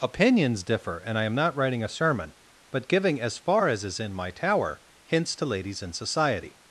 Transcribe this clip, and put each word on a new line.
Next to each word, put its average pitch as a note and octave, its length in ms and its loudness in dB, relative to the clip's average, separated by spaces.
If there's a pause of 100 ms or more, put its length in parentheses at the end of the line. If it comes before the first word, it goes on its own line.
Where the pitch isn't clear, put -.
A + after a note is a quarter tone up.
Opinions D3 600 4
differ, G2+ 340 -2
and A2 200 -4
I A2 80 2
am A2 100 -2
not D3+ 200 0
writing C3 280 0
a G#2+ 40 -2
sermon, A2 460 -2 (380)
but B2+ 160 -2
giving, F3 340 2
as A#2 160 -2
far G3 300 2
as A2 160 0
is F#2+ 160 -6
in G#2+ 140 -6
my F#2 180 -6
tower, D3 500 -2 (220)
hints E3 320 0
to - 100 -4
ladies G2 380 -4
in F2 100 -10
society. A2 640 -2 (120)